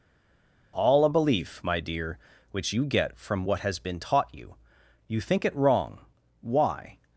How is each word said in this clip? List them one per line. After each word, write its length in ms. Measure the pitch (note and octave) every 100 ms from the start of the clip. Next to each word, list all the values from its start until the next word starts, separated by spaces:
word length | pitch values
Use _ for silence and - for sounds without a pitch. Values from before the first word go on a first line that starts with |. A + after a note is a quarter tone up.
| _ _ _ _ _ _ _
"All 300 | - A2 C#3+
a 40 | D3+
belief, 540 | D#3+ D3+ G#2 D#2 -
my 160 | F2 F2
dear, 400 | D#2+ E2 E2 D#2+ _ _ _
which 220 | G2 F2+
you 120 | G#2
get 320 | C#3+ A2+ D2+ -
from 280 | - G2
what 180 | F#2+ F#2+
has 220 | G2+ F#2
been 180 | F#2 F2
taught 380 | - C#3 -
you. 220 | - G2 - _ _ _ _ _
You 140 | A2
think 240 | - G3 G3+
it 100 | C#3+
wrong. 440 | C#3 A#2 B1+ G1+ - _ _ _
Why? 560 | A#2 C3 B2+ D2 - - _